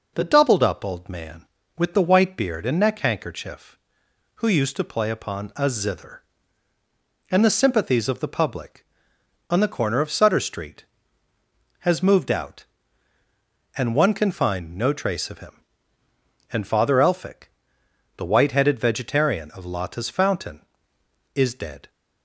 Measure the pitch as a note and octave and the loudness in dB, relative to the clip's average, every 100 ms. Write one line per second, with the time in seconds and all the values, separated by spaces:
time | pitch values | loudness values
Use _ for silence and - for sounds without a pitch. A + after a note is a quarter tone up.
0 | _ - F3 D4 D4 F3+ A#2 F2 G2+ F2+ | _ -6 4 4 6 4 2 0 -6 -8
1 | F2 F2+ D#2+ D#2+ _ _ _ - E3+ F#3+ | -8 -10 -10 -14 _ _ _ -6 -2 0
2 | E3+ F#3 F#3+ - F#2+ D#2+ G#2 D#3+ G#3+ G#3+ | 4 4 4 -2 -4 -2 -2 0 0 0
3 | B2+ G#2+ - - - D2 - _ _ _ | -2 -2 -6 -12 -12 -14 -18 _ _ _
4 | _ _ _ _ A3+ F3 C3+ - - - | _ _ _ _ 0 2 0 -2 -4 -2
5 | G#2+ A2+ - G2+ G#2 - C#3 A#2 G2+ F2 | -2 -4 -6 -6 -6 -2 -2 -2 -4 -6
6 | - - _ _ _ _ _ _ _ _ | -12 -20 _ _ _ _ _ _ _ _
7 | _ _ _ F#3 A3 - C4+ A#3 - B2 | _ _ _ 2 2 4 2 2 2 0
8 | A2 B2 D3 - D#3 F#2+ D2+ _ _ _ | 0 -4 -6 -2 -2 -2 -14 _ _ _
9 | _ _ _ _ _ F3+ G3+ - G#2+ A#2 | _ _ _ _ _ 0 0 0 0 0
10 | D3+ - G#3+ E3+ - - - - _ _ | -2 2 4 4 -2 -8 -12 -14 _ _
11 | _ _ _ _ _ _ _ _ F3 E3 | _ _ _ _ _ _ _ _ -2 0
12 | F#3 G3 C3+ G2 C#2+ - _ _ _ _ | 4 2 2 -4 -4 -16 _ _ _ _
13 | _ _ _ _ _ _ _ - A#2+ A#2 | _ _ _ _ _ _ _ -4 0 2
14 | F#3+ - G#3 - A#2+ F#2+ E2 F2 B2 C#3+ | 2 2 -2 0 -2 -2 -6 -2 -2 -2
15 | G#2 E2+ - - D#2 _ _ _ _ _ | -4 -4 -8 -12 -18 _ _ _ _ _
16 | _ _ _ _ _ A#2 G2+ A2 A#2 B2+ | _ _ _ _ _ -6 0 0 2 4
17 | D#3 F3+ - - - _ _ _ _ _ | 2 0 -10 -18 -20 _ _ _ _ _
18 | _ - F2 A2 C#3+ C3+ C#3 B2 A#2+ A2+ | _ -10 0 2 4 2 0 2 -2 -2
19 | A#2+ D3 D3+ F2+ D2+ F#2+ F2+ F2 F2+ - | -4 -2 0 -2 -8 -12 -8 -6 -6 -6
20 | - - G3 F#3 - D2+ _ _ _ _ | -6 0 0 0 -6 -14 _ _ _ _
21 | _ _ _ - C3 - D#2 C#2+ - _ | _ _ _ 0 0 0 -10 -10 -20 _
22 | _ _ | _ _